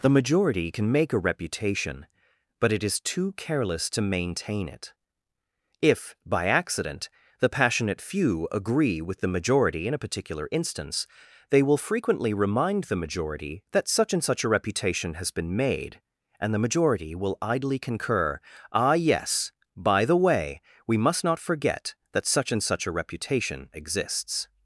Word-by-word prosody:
The 135 - +5
majority 135 - +4
can 105 +5 -1
make 150 +3 +3
a - - +3
reputation, 90 - -3 0.5
but 115 - +4
it 105 -1 0
is 100 -3 +1
too 190 +2 -2
careless 125 - -2
to 115 - 0
maintain 95 0 -3
it. 70 - -14 0.9
If, - - +3
by - - 0
accident, - - +1 0.3
the 125 - +4
passionate 120 -6 +2
few 165 - 0
agree 110 - +1
with 95 +4 -7
the - - -1
majority 90 -1 +2
in - - -1
a - - -3
particular 75 -2 -6
instance, 160 0 -2 0.5
they 140 - +8
will 145 +1 +4
frequently 220 - 0
remind 110 - +1
the 90 - -3
majority 75 +1 -6
that 195 - +2
such 225 -1 +3
and 180 -4 +1
such - - +1
a - - +1
reputation 85 -4 0
has 90 0 -2
been 85 +2 -5
made, 135 +4 -2 0.4
and 100 +1 -1
the 110 +2 +1
majority 115 - +1
will 95 +2 -3
idly 135 +5 -1
concur: 120 -5 -1 0.3
"Ah, - - +5
yes. 160 -2 +2 0.2
By 100 +1 +3
the 170 - +5
way, 130 - +2 0.3
we 115 - +3
must 140 - +2
not 165 -1 +2
forget 165 -4 -2 0.2
that - - 0
such - - +3
and - - 0
such - - 0
a - - -2
reputation 65 -1 -3
exists." - - -3
110 Hz, 160 wpm, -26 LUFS, 90-150 Hz, 0.9 s, they